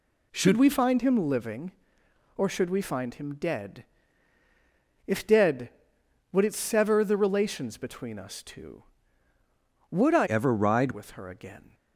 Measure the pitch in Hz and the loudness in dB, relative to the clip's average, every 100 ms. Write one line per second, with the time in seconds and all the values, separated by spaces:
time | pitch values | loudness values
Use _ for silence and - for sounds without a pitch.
0 | _ _ _ - 180 220 277 277 247 254 | _ _ _ 2 2 6 4 4 2 2
1 | 254 247 151 131 110 110 180 _ _ _ | 2 0 0 -2 -4 -10 -12 _ _ _
2 | _ _ _ - 190 - 180 190 190 135 | _ _ _ -4 -4 -2 -2 -2 -2 -4
3 | 123 - 147 143 175 131 101 92 - _ | -6 -8 -10 -6 -4 -4 -8 -16 -20 _
4 | _ _ _ _ _ _ _ _ _ _ | _ _ _ _ _ _ _ _ _ _
5 | - 190 - 214 180 131 120 _ _ _ | -6 -6 4 6 6 2 -10 _ _ _
6 | _ _ _ 180 202 - - 220 214 214 | _ _ _ 0 0 -2 0 2 4 2
7 | 208 202 202 202 208 - 123 - 123 - | 2 2 2 2 -2 -4 -10 -10 -12 -10
8 | 120 104 95 - - - 76 55 _ _ | -10 -10 -12 -16 -16 -16 -16 -18 _ _
9 | _ _ _ _ _ _ _ _ _ 165 | _ _ _ _ _ _ _ _ _ 0
10 | 277 320 214 110 131 110 104 113 131 104 | 4 4 2 2 2 2 4 4 0 -4
11 | - - 92 110 95 - - _ _ | -14 -16 -14 -14 -18 -18 -20 _ _